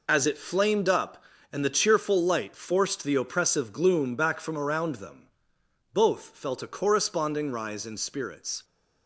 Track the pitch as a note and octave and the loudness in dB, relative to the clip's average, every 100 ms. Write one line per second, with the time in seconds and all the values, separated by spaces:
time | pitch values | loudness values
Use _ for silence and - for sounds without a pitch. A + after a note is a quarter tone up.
0 | - D#3 C#3 - - F3+ G#3+ G#3 F#3 F3 | 2 2 2 -2 -4 0 2 2 2 0
1 | F#2+ - - - _ C#3 C#3 - G#3 A3 | 0 -10 -20 -20 _ -4 -2 2 4 4
2 | - G3 F3 E3 G2+ - - F3+ F#3+ - | 4 2 4 0 -2 -12 0 2 2 0
3 | C#3+ C#3 B2 F3 E3 D#3 A2+ G#2 F#3 E3+ | 0 0 2 0 0 0 -2 2 2 4
4 | C3 A#2+ D#3+ D#3 - D#3 C#3+ D#3 E3 A#2 | 0 0 -2 -2 -6 -4 -2 -2 -2 -6
5 | F2+ C2+ _ _ _ _ _ _ _ - | -12 -16 _ _ _ _ _ _ _ 2
6 | G#3+ C3+ - - C#3+ B2+ B2 - G3+ G#3 | 4 2 -8 -8 -6 -6 -8 -2 2 2
7 | - E3+ D3+ D3+ D3 A#2 G#2+ G#2+ A2 G#2+ | 2 -2 -2 -2 -4 -4 -6 -8 -8 -8
8 | - C#3+ A2+ D#2+ - - - _ _ _ | -8 -6 -8 -8 -10 -10 -14 _ _ _